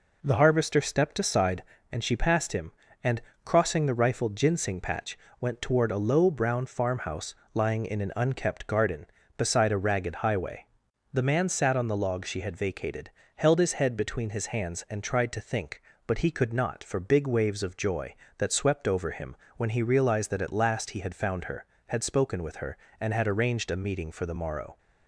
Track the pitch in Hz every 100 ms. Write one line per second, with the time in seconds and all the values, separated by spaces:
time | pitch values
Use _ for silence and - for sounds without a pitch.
0 | _ _ 143 113 156 160 - 151 - -
1 | 147 - - 110 92 92 - _ _ 120
2 | - 120 165 170 - 92 80 _ _ _
3 | 127 117 - _ - 165 165 165 147 120
4 | 120 - 117 101 147 165 - 90 - 85
5 | - - - _ 123 117 - 127 113 98
6 | 107 143 185 131 113 120 131 - 120 127
7 | - 78 - - _ 113 110 110 113 104
8 | 98 - 127 127 107 - - 107 107 78
9 | - _ _ - 117 123 110 101 104 101
10 | 90 82 110 101 78 - _ _ _ _
11 | _ 131 127 156 185 - 139 131 117 101
12 | 95 92 - 92 95 85 98 - 80 -
13 | - _ _ - 156 165 175 - 135 110
14 | 107 - 113 104 - 113 90 87 - 104
15 | - 127 120 110 - 120 78 - _ _
16 | - 113 170 - 120 117 113 - - 98
17 | 92 143 139 117 107 101 95 - 101 82
18 | 65 - - - 104 - 135 147 - 92
19 | 80 - 67 - - - 113 120 117 131
20 | 127 110 107 95 92 104 113 110 - 104
21 | 92 - 101 92 - - - _ _ 117
22 | - 139 135 90 80 - 69 64 - _
23 | 110 110 107 101 120 117 - 87 98 90
24 | 80 - 85 85 82 76 - - _ _